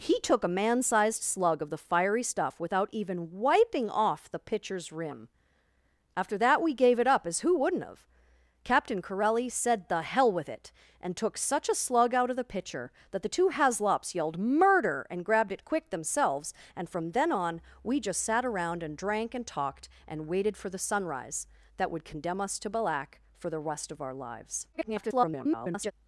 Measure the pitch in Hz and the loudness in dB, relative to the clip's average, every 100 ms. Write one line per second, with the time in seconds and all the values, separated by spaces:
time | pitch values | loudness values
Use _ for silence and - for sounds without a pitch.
0 | - 427 - 254 180 180 220 240 254 220 | 2 0 4 2 2 0 2 2 2 2
1 | 214 220 - - 175 156 151 156 - 175 | 2 0 -4 2 2 2 -4 -8 0 2
2 | 190 226 247 - 143 - 170 190 208 220 | 2 0 -2 -2 -4 -4 -2 0 0 -4
3 | 196 180 165 185 254 370 466 302 214 - | -4 -6 -8 -2 4 4 4 2 0 2
4 | 214 156 - 165 - 180 - 190 156 156 | 2 0 -6 -12 -4 -6 -4 -8 -8 -8
5 | 160 123 110 _ _ _ _ _ _ _ | -8 -8 -18 _ _ _ _ _ _ _
6 | _ - 190 202 240 294 330 254 247 240 | _ -6 -4 2 4 4 2 4 6 6
7 | 240 262 170 170 330 359 302 320 135 90 | 4 2 2 -2 2 4 2 0 -4 -14
8 | _ _ _ _ _ _ - 254 - 202 | _ _ _ _ _ _ 2 2 2 -6
9 | - 196 214 226 247 - 240 233 170 170 | -4 0 2 2 -2 -2 0 0 0 -4
10 | 156 208 254 175 143 113 - _ - _ | 0 4 4 4 -4 -12 -14 _ -20 _
11 | 185 175 220 - - 285 - 427 - 247 | -8 -2 -4 -2 -2 0 0 -2 2 4
12 | 240 247 247 254 240 190 - 143 120 _ | 4 4 0 -2 -4 -6 -6 -8 -10 _
13 | - 190 214 - 370 269 277 214 208 160 | -8 -6 -4 2 2 4 2 4 2 2
14 | - 180 156 165 220 294 381 381 214 139 | 0 -2 -2 0 0 6 6 6 4 -2
15 | - 180 175 220 214 202 - 311 _ 165 | -4 -8 2 2 2 -4 -4 -4 _ -6
16 | 156 285 233 139 151 - - - 170 175 | -2 0 0 0 -6 -14 -16 -10 -6 -4
17 | 165 226 330 233 170 165 - - 214 277 | -2 2 2 2 -2 -4 -14 -10 -2 -2
18 | 208 165 - 226 254 196 170 170 160 151 | -2 -4 0 0 0 -2 -2 -2 -6 -6
19 | 196 214 226 247 233 - 139 - - - | -2 -2 -4 -6 -6 -4 -4 -6 -20 -20
20 | - 156 156 185 202 202 196 185 - 202 | -12 -10 -4 0 0 -4 -10 -8 -2 -2
21 | 180 135 117 147 - - _ - 185 165 | -2 -6 -8 -12 -12 -20 _ -4 -4 -4
22 | - 156 165 185 196 - 214 220 202 147 | -8 -6 -4 -2 -4 -4 -4 -2 0 -2
23 | 139 - _ _ 175 160 151 147 - 151 | -4 -16 _ _ -6 -4 -4 -6 -8 -8
24 | 135 131 123 110 104 - - - 220 214 | -8 -8 -10 -12 -10 -10 -10 -10 -6 -6
25 | 226 254 170 143 185 330 185 190 208 _ | -2 0 0 0 -2 -2 -4 -4 -6 _